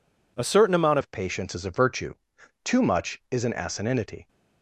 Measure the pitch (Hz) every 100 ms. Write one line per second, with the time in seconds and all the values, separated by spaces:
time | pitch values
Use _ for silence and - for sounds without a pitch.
0 | _ _ _ - 123 196 214 175 160 143
1 | - - 92 - 95 87 92 87 127 -
2 | 73 - _ _ - _ - 247 185 87
3 | - - _ 127 117 107 87 - 107 127
4 | 101 - - _ _ _